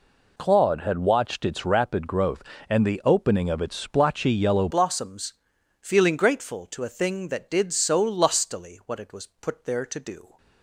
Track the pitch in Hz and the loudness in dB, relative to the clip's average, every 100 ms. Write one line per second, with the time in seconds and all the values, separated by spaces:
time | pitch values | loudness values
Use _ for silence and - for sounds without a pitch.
0 | _ _ _ - - 202 120 78 98 87 | _ _ _ -8 2 4 4 0 -2 0
1 | 90 117 120 - 95 - 92 104 123 95 | 2 2 0 -4 -4 -4 0 2 2 -4
2 | 80 92 92 69 - - - 110 104 101 | -2 -2 0 -2 -14 -20 -2 2 2 2
3 | - 190 - 101 87 82 85 - - 139 | 2 4 4 2 2 -2 -4 -8 -4 0
4 | 147 - 135 110 101 101 92 170 180 - | 0 0 -2 2 2 2 2 0 0 -2
5 | 98 98 - _ _ _ _ _ - 196 | -10 -12 -14 _ _ _ _ _ 0 4
6 | 180 151 214 277 - 104 87 - 120 - | 4 4 2 0 -8 -12 -12 -8 -8 -4
7 | 185 190 185 123 - 175 190 - - 160 | -4 -4 -8 -8 -4 -2 -2 -2 0 2
8 | 220 190 165 - - 101 87 92 - 110 | 0 2 2 2 -4 -8 -12 -20 -10 -10
9 | 104 98 - _ - - - 123 135 156 | -10 -14 -18 _ -10 -8 -4 -4 -4 -10
10 | 131 87 90 _ _ _ | -10 -14 -18 _ _ _